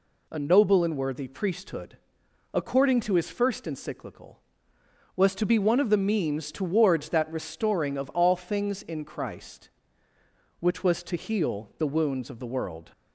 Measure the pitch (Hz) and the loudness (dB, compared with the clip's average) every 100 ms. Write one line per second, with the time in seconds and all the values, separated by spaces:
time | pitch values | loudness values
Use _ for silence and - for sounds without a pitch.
0 | _ _ _ 156 147 190 190 190 170 147 | _ _ _ -8 4 6 6 4 2 0
1 | 135 127 131 - 208 - - 101 87 - | -2 -4 -8 -2 -2 -2 -8 -10 -10 -16
2 | _ _ _ _ _ - - 254 269 247 | _ _ _ _ _ -4 0 2 4 2
3 | - 180 - - 247 - - 135 - 131 | 2 0 0 0 0 0 -8 -8 -8 -8
4 | 101 - 95 104 _ _ _ _ _ _ | -12 -16 -20 -20 _ _ _ _ _ _
5 | _ - 190 - 190 226 196 247 247 202 | _ 2 2 2 2 2 4 2 2 2
6 | 196 220 160 147 - - 185 196 214 160 | 2 0 0 -2 -6 -6 0 4 4 4
7 | - 165 156 160 - - 214 190 143 139 | 2 0 0 -6 -8 -4 0 0 0 -2
8 | 135 175 180 180 - 202 202 196 - 160 | -4 2 2 2 -2 -2 -2 -4 -6 -8
9 | 147 - 123 92 - - - _ _ _ | -8 -6 -6 -6 -14 -20 -20 _ _ _
10 | _ _ _ _ _ _ 175 - 185 170 | _ _ _ _ _ _ -2 2 0 0
11 | - 175 - 220 143 104 110 _ 151 156 | -4 -6 -2 0 0 -2 -8 _ -2 0
12 | 151 135 120 117 123 131 101 82 80 _ | 0 -2 -6 -8 -4 -4 -4 -6 -14 _
13 | _ | _